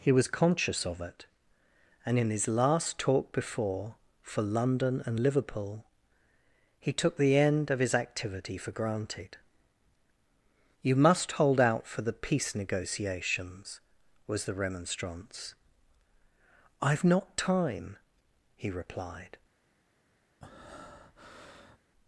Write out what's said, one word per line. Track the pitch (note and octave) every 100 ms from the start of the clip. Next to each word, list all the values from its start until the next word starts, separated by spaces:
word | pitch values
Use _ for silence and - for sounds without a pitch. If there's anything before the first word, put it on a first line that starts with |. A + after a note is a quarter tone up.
He | -
was | C3 -
conscious | - E3+ F3 - -
of | F2+ F2
it, | F2 - - _ _ _ _ _ _ _
and | - B2
in | A2
his | G#2+ A#2+
last | A2+ C3 D#3+ - -
talk | - C3+ -
before | - - - G#2 F#2+ G#2+ - _ _
for | - -
London | G#2 A2+ B2 B2+ C3 B2+
and | - A2+
Liverpool | C3 C#3 - G#2+ G2+ A2 _ _ _ _ _ _ _ _ _ _
he | -
took | - E3+ -
the | C#3+
end | C#3 D3 D3+ D3
of | C3
his | B2
activity | A#2+ A#2+ - G#2+ F#2+ - F#2+
for | -
granted. | G2+ A2 A2 G#2+ - F#2+ - _ _ _ _ _ _ _ _ _ _ _ _ _ _
"You | C3 C3
must | D3+ F3+ -
hold | - C#3+ C3
out | A#2+ A2+ -
for | -
the | A2+
peace | - - C#3 -
negotiations," | G#2 G2 G2 F2+ - G2 F2+ - - F2+ F#2 - - _ _ _ _ -
was | -
the | -
remonstrance. | F#2+ F#2+ F#2 F2 - F#2 E2+ G2 - - - _ _ _ _ _ _ _ _ _ _ _ _
"I've | C#3 D3+
not | F3 F3+ -
time!" | - - F#3 E3 F#2+ F2 G2+ _ _ _ _ _
he | _ G#2+
replied. | F2+ - - F2 F2 F2+ - _ _ _ _ _ _ _ _ _ _ - - - - - - - _ - - - - - - _ _